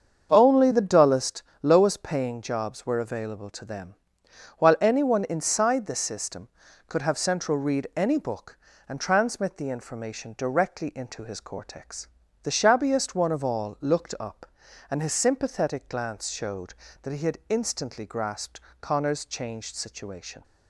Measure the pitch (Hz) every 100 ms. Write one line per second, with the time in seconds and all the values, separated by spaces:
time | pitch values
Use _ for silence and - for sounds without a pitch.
0 | _ _ _ 190 254 269 262 233 196 175
1 | 143 131 - - _ _ 143 170 202 -
2 | - 147 127 120 107 117 107 - - 120
3 | 113 117 110 104 101 - 107 101 90 -
4 | _ _ _ - - _ 160 160 214 254
5 | 277 220 196 165 - - 220 262 196 127
6 | - 107 - 87 101 _ - - _ 160
7 | 147 147 - 180 - 147 143 139 127 -
8 | 208 302 - 104 - _ _ _ - 135
9 | - 190 233 - 196 - 139 123 - 120
10 | 113 107 117 110 127 139 185 - 156 -
11 | 123 - 113 98 - - - - - -
12 | - _ _ _ - - 208 247 277 269
13 | - 180 165 156 135 113 107 - 139 170
14 | - - 107 - - _ - - - 143
15 | 156 - 233 269 277 - 156 139 - 123
16 | 117 104 - - 110 98 90 - - -
17 | 139 143 160 - _ 226 226 - 131 -
18 | 104 117 107 104 - - - _ - 147
19 | 147 147 - - 120 113 - - 113 -
20 | 101 90 - - _ _